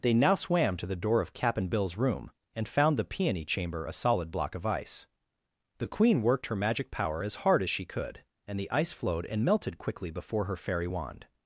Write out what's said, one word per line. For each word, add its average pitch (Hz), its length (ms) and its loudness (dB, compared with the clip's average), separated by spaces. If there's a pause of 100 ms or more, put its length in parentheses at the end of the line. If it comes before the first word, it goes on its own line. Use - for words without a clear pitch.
They 120 140 4
now 139 200 6
swam 151 420 2
to 98 100 -6
the 95 80 -2
door 107 260 2
of 82 120 -6
Cap'n 113 340 0
Bill's 92 300 0
room 101 340 -2 (240)
and 110 120 -4
found 147 300 2
the 107 80 0
Peony 104 400 -2
Chamber 82 400 -4
a 78 80 -6
solid 82 380 0
block 82 240 -2
of 87 100 -8
ice. - 400 -2 (720)
The 110 100 -4
queen 208 340 4
worked 123 260 2
her 110 80 -2
magic 110 360 0
power 85 320 -2
as 104 220 -4
hard 196 180 6
as 185 80 0
she - 160 -4
could, - 400 -8 (220)
and 104 120 -4
the 98 120 -4
ice 151 220 2
flowed 87 340 -2
and 110 180 0
melted 170 340 0
quickly 90 320 -6
before 98 340 -4
her 95 120 -2
fairy 87 320 -2
wand. 85 400 -6 (180)